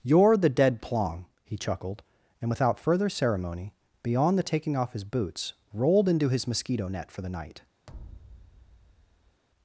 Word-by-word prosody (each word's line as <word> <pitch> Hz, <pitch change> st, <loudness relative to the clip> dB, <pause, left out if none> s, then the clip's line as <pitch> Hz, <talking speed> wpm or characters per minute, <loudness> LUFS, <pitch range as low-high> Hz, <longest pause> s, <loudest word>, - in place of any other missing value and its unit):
"You're 185 Hz, -, +7 dB
the 180 Hz, -7 st, +4 dB
dead 130 Hz, -3 st, +3 dB
plong!" 90 Hz, -7 st, -3 dB, 0.2 s
he -, -, -9 dB
chuckled, 95 Hz, +3 st, -6 dB, 0.4 s
and 115 Hz, -, -2 dB
without 120 Hz, 0 st, +1 dB
further 180 Hz, +6 st, +2 dB
ceremony, 100 Hz, -, -3 dB, 0.3 s
beyond 145 Hz, +10 st, +2 dB
the 175 Hz, -, 0 dB
taking 155 Hz, -4 st, -2 dB
off 125 Hz, -1 st, -2 dB
his 105 Hz, -, -7 dB
boots, 100 Hz, -3 st, -4 dB, 0.2 s
rolled 170 Hz, -, +4 dB
into 160 Hz, -6 st, +3 dB
his 130 Hz, -2 st, 0 dB
mosquito 120 Hz, -3 st, -2 dB
net 95 Hz, -3 st, -8 dB
for -, -, -11 dB
the 95 Hz, -, -8 dB
night. 85 Hz, -4 st, -11 dB
125 Hz, 150 wpm, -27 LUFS, 100-155 Hz, 0.4 s, You're